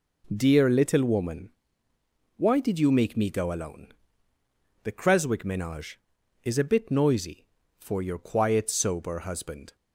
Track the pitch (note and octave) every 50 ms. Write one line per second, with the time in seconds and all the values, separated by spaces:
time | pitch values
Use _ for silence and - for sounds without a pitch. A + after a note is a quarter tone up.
0 | _ _ _ _ - - G#2 G#2 B2+ C3+ C#3 C#3+ C#3 B2+ B2 C3 C#3+ - - D3
1 | C3 B2 A2 G#2 F2+ E2+ D#2+ F2 F2+ - _ _ _ _ _ _ _ _ _ _
2 | _ _ _ _ _ _ _ - D#3+ G#3+ B3+ C#4+ - A#3+ F#3+ D#3 D3+ C#3+ C3+ B2+
3 | A#2 - - A#2 G#2 G2 - F#2+ F2 F2 E2+ E2+ D#2+ D2+ D2 D2+ - - - _
4 | _ _ _ _ _ _ _ _ _ _ _ _ _ _ _ _ _ C3+ - -
5 | - F3+ F#3+ F#3 D#3 C3 A2+ G2 - G2 F#2+ F#2+ F2 E2 D#2+ D2+ D2+ - - _
6 | _ _ _ _ _ _ _ _ _ B2 A#2 C#3 C#3+ C#3+ A3+ A3+ A3 - C#3 C#3
7 | C#3+ D3 C3 G#2 F2 E2 - _ _ _ _ _ _ _ _ _ - - G#2 F#2+
8 | F#2 F#2 F2 E2+ _ - - A#2 A2 A2 A2 A2 G#2+ - - - - G#2 F2+ E2+
9 | - F2 E2+ E2+ E2 F2+ F2+ - - - D#2 C#2+ - - _ _ _ _